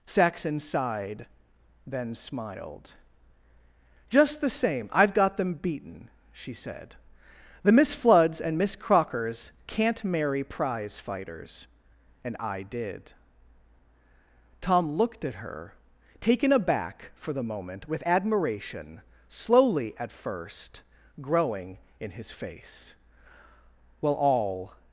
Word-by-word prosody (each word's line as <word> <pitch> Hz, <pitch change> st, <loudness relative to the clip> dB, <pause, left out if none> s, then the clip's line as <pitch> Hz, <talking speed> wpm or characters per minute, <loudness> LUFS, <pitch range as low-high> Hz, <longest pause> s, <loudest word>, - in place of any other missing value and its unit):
Saxon 170 Hz, -5 st, +2 dB
sighed, 110 Hz, -9 st, -4 dB, 0.6 s
then 120 Hz, -3 st, -6 dB
smiled. 110 Hz, -6 st, -10 dB, 1.2 s
"Just 295 Hz, +4 st, +5 dB
the 285 Hz, -, +2 dB
same, 125 Hz, -, -1 dB
I've 195 Hz, +3 st, +6 dB
got 195 Hz, -1 st, +3 dB
them 185 Hz, -2 st, -1 dB
beaten," 145 Hz, -, -8 dB, 0.2 s
she -, -, -12 dB
said. -, -, -12 dB, 0.7 s
"The 205 Hz, -, +7 dB
Miss 280 Hz, +6 st, +7 dB
Floods 170 Hz, -, +6 dB
and 160 Hz, -1 st, -2 dB
Miss 195 Hz, +2 st, 0 dB
Crockers 120 Hz, -, +1 dB, 0.2 s
can't 225 Hz, +1 st, 0 dB
marry 150 Hz, -7 st, -1 dB
prize 105 Hz, -6 st, -5 dB
fighters, 95 Hz, -4 st, -10 dB, 0.6 s
and -, -, -6 dB
I 95 Hz, -1 st, -5 dB
did." 115 Hz, +4 st, -9 dB, 1.5 s
Tom 180 Hz, -4 st, +2 dB
looked 225 Hz, +7 st, -1 dB
at 135 Hz, -7 st, -5 dB
her, -, -, -12 dB, 0.4 s
taken 250 Hz, +5 st, +3 dB
aback 225 Hz, -11 st, +1 dB
for 155 Hz, -, -7 dB
the 135 Hz, -2 st, -4 dB
moment, 100 Hz, -3 st, -8 dB
with 160 Hz, +1 st, -5 dB
admiration, 170 Hz, -, -1 dB, 0.3 s
slowly 215 Hz, -, +3 dB
at -, -, -7 dB
first, -, -, -10 dB, 0.4 s
growing 115 Hz, -, -1 dB, 0.2 s
in -, -, -9 dB
his -, -, -11 dB
face. -, -, -12 dB, 1.1 s
"Well, 145 Hz, -1 st, +2 dB
all 105 Hz, -10 st, 0 dB
155 Hz, 110 wpm, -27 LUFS, -, 1.5 s, The